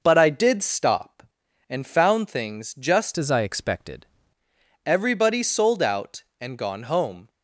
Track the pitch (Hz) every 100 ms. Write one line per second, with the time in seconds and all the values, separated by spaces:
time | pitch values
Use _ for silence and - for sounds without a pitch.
0 | 170 165 160 139 240 226 - - 135 98
1 | - _ - _ _ _ _ 127 131 165
2 | 175 220 214 131 107 107 110 - 131 185
3 | 214 - 143 127 104 - - 90 - 62
4 | _ _ _ _ _ _ _ _ - 180
5 | 240 220 220 240 240 - 220 226 120 101
6 | - - _ _ 123 120 104 98 113 170
7 | 135 90 110 _